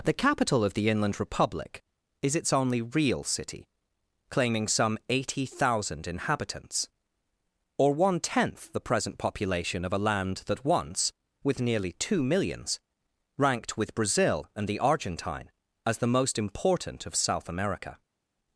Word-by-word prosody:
The 155 - +3
capital 255 - +3
of 100 - 0
the 105 0 +2
Inland 105 -2 +1
Republic - - -1 0.4
is 140 +3 +2
its 170 - +1
only 125 -3 +2
real 120 - +1
city, - - -3 0.6
claiming 115 -5 +1
some 110 +1 +3
eighty 130 +2 0
thousand 105 - -1
inhabitants, 85 +1 -2 0.9
or 140 +1 +5
one 180 +3 +3
tenth - - -1
the - - -3
present - - -1
population 90 -2 -2
of 90 - -4
a 100 - +1
land 95 -3 0
that - - -3
once, - - +2 0.3
with 140 -2 0
nearly 110 -7 0
two - - 0
millions, - - 0 0.6
ranked 135 -5 +1
with 105 -3 -3
Brazil 115 - +3
and 105 -1 -4
the 105 0 -2
Argentine 85 -5 -1 0.4
as 115 -1 +1
the 120 0 +1
most 130 -2 +3
important 110 - -1
of - - -11
South - - +1
America. 95 +2 -4
110 Hz, 140 wpm, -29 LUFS, 100-135 Hz, 0.9 s, or